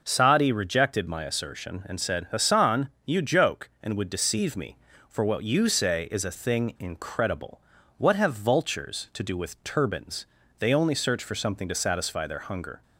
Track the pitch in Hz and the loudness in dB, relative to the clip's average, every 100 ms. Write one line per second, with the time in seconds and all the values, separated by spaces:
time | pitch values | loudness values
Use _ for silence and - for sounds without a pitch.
0 | - - 131 147 143 107 95 127 135 110 | -2 4 6 8 4 2 2 4 4 2
1 | 87 80 71 - 73 - - 90 92 95 | -2 -4 -4 -6 -6 -10 -10 -10 -8 -6
2 | - 90 90 110 - 214 147 117 139 _ | -2 -2 -2 -2 2 4 4 2 -2 _
3 | - 180 139 170 131 73 - _ 104 104 | -2 -2 2 4 4 2 -16 _ -4 -2
4 | 95 95 - - 190 104 62 - _ - | -2 -2 0 0 0 -2 -10 -12 _ -20
5 | _ - 107 104 107 156 226 - 95 85 | _ -2 0 0 0 2 2 2 2 0
6 | 82 104 90 - - 117 117 - 92 82 | -2 -4 -4 -4 -2 0 0 -4 -10 -8
7 | - - 113 76 - - _ - _ _ | -6 -2 0 -2 -8 -16 _ -20 _ _
8 | 151 202 202 110 104 139 - - 71 - | 2 4 2 2 2 2 0 -6 -8 -10
9 | - - 101 90 87 - - - 131 85 | -12 -8 -4 -4 -4 -8 -4 0 0 -2
10 | - - - _ _ _ 110 143 165 135 | -8 -12 -12 _ _ _ 2 4 2 0
11 | - 123 - 107 113 95 90 87 98 87 | 0 -2 -4 -4 -2 -2 -4 -2 0 0
12 | - 85 78 73 - 95 78 - _ | -2 -4 -4 -6 -6 -8 -8 -12 _